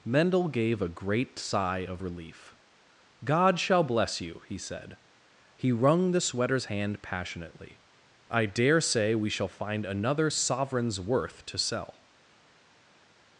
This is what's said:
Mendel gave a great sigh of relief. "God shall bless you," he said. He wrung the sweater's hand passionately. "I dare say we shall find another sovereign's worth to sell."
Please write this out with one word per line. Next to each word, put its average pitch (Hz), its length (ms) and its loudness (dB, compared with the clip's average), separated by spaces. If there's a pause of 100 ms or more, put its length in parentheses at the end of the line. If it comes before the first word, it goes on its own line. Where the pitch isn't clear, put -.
Mendel 175 440 2
gave 117 340 0
a 90 80 0
great 101 480 -2
sigh 92 480 -2
of 92 180 -8
relief. 87 540 -10 (720)
"God 175 340 4
shall 180 240 4
bless 117 380 0
you," 85 260 -10
he 98 100 -6
said. 87 400 -10 (600)
He 127 160 0
wrung 160 400 4
the 175 80 2
sweater's 123 460 -2
hand 101 380 -4
passionately. - 800 -10 (500)
"I 117 160 0
dare 131 360 2
say 113 340 2
we 107 140 0
shall 101 180 -4
find 104 380 -6
another 127 440 2
sovereign's 123 720 0
worth 92 460 0
to - 140 -6
sell." - 480 -6 (1300)